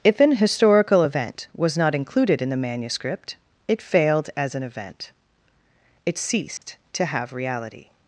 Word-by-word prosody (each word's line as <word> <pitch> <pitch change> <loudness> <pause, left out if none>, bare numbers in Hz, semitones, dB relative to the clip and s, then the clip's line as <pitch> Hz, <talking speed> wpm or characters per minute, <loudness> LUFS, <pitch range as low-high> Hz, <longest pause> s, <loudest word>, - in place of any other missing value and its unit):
If 215 +4 +5
an 285 -1 +6
historical 210 -3 +5
event 150 -2 -3
was 165 0 0
not 155 -2 +2
included 145 - +1
in 130 +1 -2
the 130 - -3
manuscript, 120 -2 -5 0.3
it 220 +1 0
failed 155 -4 +2
as 140 -2 -3
an 135 - -5
event. 110 -6 -11 0.9
It - - -2
ceased - - -4 0.2
to 185 - 0
have 140 -5 -4
reality. 125 -4 -7
150 Hz, 150 wpm, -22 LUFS, 130-205 Hz, 0.9 s, an